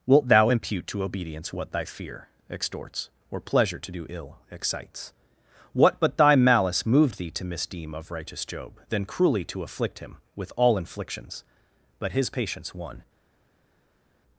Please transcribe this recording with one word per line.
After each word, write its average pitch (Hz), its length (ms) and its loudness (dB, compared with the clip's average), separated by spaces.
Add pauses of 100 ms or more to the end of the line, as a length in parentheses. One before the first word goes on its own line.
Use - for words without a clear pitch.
Wilt 139 200 6
thou 110 220 8
impute 110 380 0
to 98 160 -4
obedience 82 500 -6
what 90 180 -6
thy 85 140 -4
fear - 420 -12 (220)
Extorts, - 600 -8 (200)
or 95 100 -6
pleasure 101 380 0
to 76 140 -10
do 87 180 -8
ill 78 300 -10 (100)
excites? - 640 -10 (600)
What 147 260 6
but - 180 2
thy 147 180 8
malice 120 520 4
moved 131 320 4
thee 85 120 -6
to 92 140 -8
misdeem 82 480 -8
Of 80 160 -10
righteous 80 360 -8
Job, 65 440 -10
then 101 160 -2
cruelly 135 400 0
to - 160 -8
afflict - 380 -6
him - 180 -14 (180)
With 95 220 -8
all 123 180 6
inflictions? - 680 -8 (560)
but 95 140 -4
his 127 180 0
patience 95 420 -6
won. 71 300 -10 (1400)